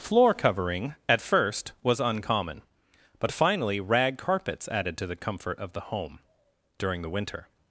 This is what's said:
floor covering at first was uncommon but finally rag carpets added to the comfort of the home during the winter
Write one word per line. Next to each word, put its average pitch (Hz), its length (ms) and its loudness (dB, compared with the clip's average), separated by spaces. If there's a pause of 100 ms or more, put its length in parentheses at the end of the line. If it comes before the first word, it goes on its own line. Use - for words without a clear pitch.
floor 233 320 6
covering 95 600 0 (120)
at 117 140 4
first 113 520 0 (100)
was 123 180 2
uncommon 107 640 -2 (560)
but 113 120 0
finally 156 480 2
rag 123 380 2
carpets - 500 -4
added 90 300 -2
to 95 100 -4
the 87 80 -4
comfort - 440 -6
of 98 140 -8
the 98 60 -6
home 90 400 -6 (580)
during 92 260 -2
the 80 60 -6
winter 98 380 -6 (240)